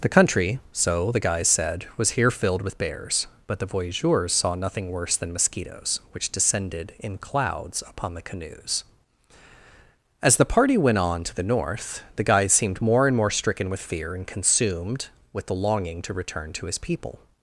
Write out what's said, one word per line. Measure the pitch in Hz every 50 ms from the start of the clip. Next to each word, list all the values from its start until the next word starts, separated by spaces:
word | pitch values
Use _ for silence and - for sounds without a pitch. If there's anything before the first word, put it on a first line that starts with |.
The | - 120
country, | - 190 190 - - 101 87 90 117 131 - -
so | - - - 90 85 85 90 110
the | 123 110
guys | - 92 85 85 87
said, | - - - 82 80 85 92 - - - -
was | 113 -
here | - 127 117 123
filled | - - - 95 90 92
with | 98 98 - -
bears, | 98 80 73 76 - 82 - - - - - - _
but | - 107 -
the | 98
voyageurs | 92 - 95 90 87 85 - - 165 165 104 87 85
saw | - - - 90 87
nothing | 90 92 92 - - 95 90
worse | 90 90 87 - - -
than | 90 85 87
mosquitoes, | 87 - - - - 87 - - - - - - - - -
which | - - - -
descended | - 95 - - - 104 98 92 90 82 80 - - -
in | - 110 95 -
clouds | - - - 143 131 95 80 80 - 82 - - -
upon | - - - - 95 85
the | 85
canoes. | - - - 90 80 80 - - - - - - - - _ _ _ _ _ _ _ _ - - - - - - - - - - - - _ _ _ _ _ _
As | - 143 - -
the | 135
party | - - 226 269 269 269 214
went | 147 123 110 98
on | 90 87 85 85 82
to | - -
the | - 90
north, | 101 123 117 71 73 101 - - - - - - - -
the | - 107
guide | - 107 98 101 95
seemed | - - 117 101 95 -
more | 117 110 113 127 135 139
and | 127
more | 117 107 104
stricken | - - - 110 98 - 101 92
with | 95 -
fear | - - 90 80 80 82 90
and | 92 92
consumed | - - 95 92 - - - 127 104 90 85 87 98 123 135 - - - _ _ _
with | - 101 -
the | - 98
longing | 92 98 104 110 104 92 82 82 87
to | - -
return | 98 92 90 - - 87 78 78
to | 90 - -
his | 82 - -
people. | - - 175 - - - - - - _ _ _